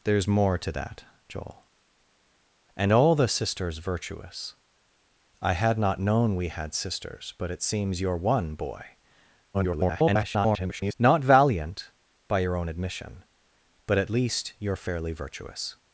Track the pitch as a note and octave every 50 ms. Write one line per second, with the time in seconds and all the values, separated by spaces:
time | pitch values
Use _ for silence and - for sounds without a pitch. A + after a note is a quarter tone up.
0 | _ A2 G#2 G#2 F#2 G#2+ G2+ G#2 G2+ G2 F#2 E2+ - F#2+ D2 C#2 C2+ - - -
1 | - - _ _ _ - - - - - - - _ _ _ _ _ _ _ _
2 | _ _ _ _ _ _ _ _ _ _ _ _ _ _ _ - G2 G2 G#2+ A#2
3 | C#3 E3 E3 D3 C3 - - - A2+ - - - F#2+ F2 D#2+ D#2+ D#2+ F#2+ F2+ E2+
4 | - - E2+ D#2+ D#2 - - - - - - _ _ _ _ _ _ _ _ _
5 | _ _ _ _ _ _ _ _ - F#2+ F#2 E2 A2 A2+ A2+ A2 G#2+ F#2+ F#2 -
6 | G2 G#2 G#2+ A2+ A#2 A2 G2 F2+ F2+ E2+ - E2 D#2 D2+ - - - F#2 - -
7 | - - - - - - - - F#2+ E2+ F2 - - - - G#2+ G2+ G2 F#2 E2+
8 | F#2+ F#2 F2+ E2 F2 G#2 C3+ B2 F2+ D#2 D#2 - E2 C2+ G#1+ G1+ - - - _
9 | _ _ _ _ _ _ _ _ _ _ - G2 F#2+ F2+ E2+ D#2 F2+ F2+ E2+ -
10 | D#3 D#3+ G2 F#2+ - - - G#2+ G2+ A2 G#2+ G2 F#2 F2+ - - G2 G2+ - -
11 | A#2 C3 D#3 D#3+ C3+ B2+ C3+ C3+ C#3+ C#3+ A2+ E2 D2+ D#2+ F#2 - - - _ _
12 | _ _ _ _ _ _ G#2+ F#2+ F#2 F2+ F2+ F2 F2 E2 D#2+ F2 F#2 F#2 - -
13 | - - - F#2 - _ _ _ _ _ _ _ _ _ _ _ _ - G#2 G2
14 | G2 - G#2 B2 B2+ A#2 - - - - - _ G#2 G2+ F#2+ - - F#2 F2 E2+
15 | E2 E2 D#2+ D#2 D2+ C#2 - - - - - - - - - _ _ _